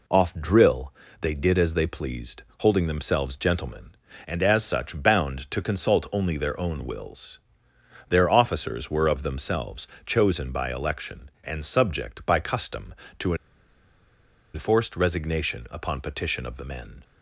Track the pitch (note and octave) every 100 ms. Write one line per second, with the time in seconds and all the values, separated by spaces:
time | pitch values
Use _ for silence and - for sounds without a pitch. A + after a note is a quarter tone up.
0 | _ F#2+ F2 E2+ D2+ G#2+ G2 B1+ C#2 _
1 | - - D#2+ D2+ F2 F2+ E2+ D#2+ D#2+ -
2 | C#2+ B1 A#1+ - - _ G#2+ G2 E2 D#2
3 | - D2+ C2+ - F2+ F2 C2 - - _
4 | _ - - E2+ F#2 A2 - A#1+ - D#2+
5 | D2 G#2+ D2 C2+ - - F#2 G2 - G2
6 | - G2+ F#2 D2+ C#2+ - F2 D2+ B1 G#1+
7 | G1+ G1+ - - _ _ _ _ _ -
8 | - F2+ F2 G#2+ A#2+ E2+ - A#1 - D#2
9 | D#2+ C#2+ C#2+ C2+ - E2+ G#1+ G1+ - -
10 | - A#2 G#2 F2 C2 C2 B1+ B1 D2+ D2+
11 | - A1+ B1+ _ - D#2 D2+ - A#2+ C#2
12 | A1+ - - E2 - B2 - A1 G#1 -
13 | - - F#2+ E2+ _ _ _ _ _ _
14 | _ _ _ _ _ D2+ - A2+ A2 -
15 | F2+ F2 D#2 D#2+ D#2 - A#1+ - - C#2
16 | C2 - F2 - B1 B1+ C2 B1+ G1+ G1+
17 | - _